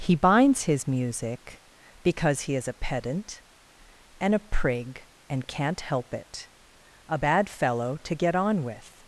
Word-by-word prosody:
He 180 Hz, -, +4 dB
binds 230 Hz, -, +7 dB
his 145 Hz, -6 st, +1 dB
music 120 Hz, -2 st, -4 dB, 0.4 s
because 155 Hz, -4 st, +2 dB
he 140 Hz, -, -2 dB
is 130 Hz, -2 st, -3 dB
a 125 Hz, -, -4 dB
pedant 130 Hz, -, -6 dB, 0.8 s
and 195 Hz, +2 st, +3 dB
a 215 Hz, -, +4 dB
prig, 130 Hz, -11 st, -4 dB, 0.3 s
and 130 Hz, -3 st, -4 dB
can't 150 Hz, +4 st, -3 dB
help 130 Hz, -3 st, -4 dB
it; -, -, -10 dB, 0.6 s
a 160 Hz, -1 st, -2 dB
bad 155 Hz, +8 st, +3 dB
fellow 120 Hz, +2 st, -1 dB
to 170 Hz, -, -3 dB
get 170 Hz, +2 st, +1 dB
on 195 Hz, -2 st, +2 dB
with. 120 Hz, -3 st, -11 dB
145 Hz, 150 wpm, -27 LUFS, 125-180 Hz, 0.8 s, binds